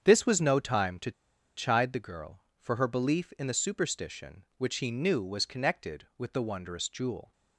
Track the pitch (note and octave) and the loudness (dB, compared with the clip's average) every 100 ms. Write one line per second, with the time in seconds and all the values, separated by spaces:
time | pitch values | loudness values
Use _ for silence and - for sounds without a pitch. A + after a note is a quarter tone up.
0 | - A3 - G3 D3+ C#3 - A#2 F#2+ F2+ | 8 6 6 4 4 4 2 0 0 -2
1 | B2 - _ _ _ - - A#2 B2+ B2+ | -10 -10 _ _ _ -8 2 2 2 -2
2 | - E2+ D#2 - _ _ - A#2 B2+ B2 | -8 -10 -12 -14 _ _ -4 0 2 2
3 | C3 E3 F3 - C3+ A#2+ - G#3+ D#3+ - | 2 0 -2 -6 -4 -2 -2 -2 -4 -2
4 | E2 - C2+ - _ _ B2+ - B2+ A#2 | -8 -10 -14 -18 _ _ -2 -2 -2 0
5 | F3+ D3 F#2 G2+ - B2+ C#3 - F2+ D2+ | 2 2 0 -4 -4 0 -2 -2 -8 -10
6 | - - B2 C3+ A2 G2 F2+ F2 - - | -14 -10 -4 -2 -2 -4 -8 -8 -8 -4
7 | B2+ G2 - _ _ | -4 -4 -12 _ _